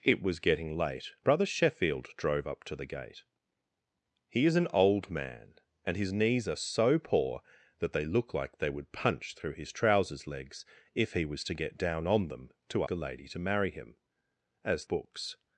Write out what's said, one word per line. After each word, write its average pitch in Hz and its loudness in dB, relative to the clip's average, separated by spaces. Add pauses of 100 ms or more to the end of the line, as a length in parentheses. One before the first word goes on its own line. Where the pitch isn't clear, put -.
It 127 6
was 90 0
getting 80 2
late 76 -2
brother 156 4
Sheffield 82 0
drove 73 0
up - -8
to - -8
the 69 -8
gate. 67 -12 (1040)
He 127 2
is 165 4
an 175 2
old 98 4
man 64 -8 (280)
and 92 -2
his 98 -2
knees 110 2
are 78 -2
so 127 2
poor 67 0 (380)
that 85 -2
they 78 0
look 90 0
like 69 -6
they 76 -2
would 71 -8
punch - -2
through - -8
his 73 -12
trousers 101 2
legs 67 -10 (300)
if - -2
he 85 0
was 73 -8
to 90 -6
get 78 -6
down 82 -2
on 95 2
them 64 -12 (200)
to 92 -2
a 92 -4
lady 67 -8
to - -10
marry 98 0
him, 62 -12 (680)
as 87 -2
books. - -6 (220)